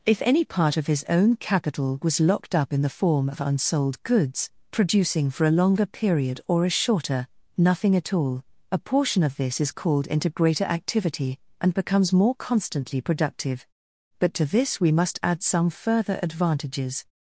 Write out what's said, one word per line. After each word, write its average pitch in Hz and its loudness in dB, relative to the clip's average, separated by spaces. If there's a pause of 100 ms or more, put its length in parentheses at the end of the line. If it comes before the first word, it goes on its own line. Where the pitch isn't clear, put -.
If 220 2
any 285 4
part 160 0
of 151 -2
his 147 -2
own 202 4
capital 139 -2
was 160 0
locked 170 0
up 147 0
in 139 0
the 143 0
form 147 0
of 139 -8
unsold 139 -2
goods, 175 -2 (220)
producing 175 0
(for 156 0
a 156 4
longer 185 2
period 143 -2
or 170 0
a 180 -2
shorter) 143 -2 (280)
nothing 180 2
at 175 -2
all; 135 -2 (280)
a 185 -2
portion 262 0
of 143 0
this 131 -4
is 147 -2
called 143 -2
into 151 -2
greater 165 0
activity, 165 -4 (220)
and 180 2
becomes 196 0
more 196 4
constantly 151 -4
productive. 139 -4 (500)
But 170 0
to 156 0
this 220 0
we 165 4
must 170 0
add 175 -2
some 170 0
further 220 -2
advantages. 151 -4 (200)